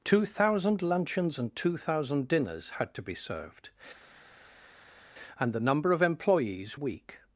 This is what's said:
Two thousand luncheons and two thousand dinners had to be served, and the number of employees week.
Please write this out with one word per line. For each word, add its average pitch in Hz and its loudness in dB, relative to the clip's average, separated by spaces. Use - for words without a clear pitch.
Two 208 4
thousand 208 2
luncheons 175 0
and 120 -4
two 175 0
thousand 143 -2
dinners 101 -2
had - -6
to - -8
be 90 -8
served, - -10
and 120 2
the 113 0
number 147 2
of 165 4
employees 139 2
week. - -8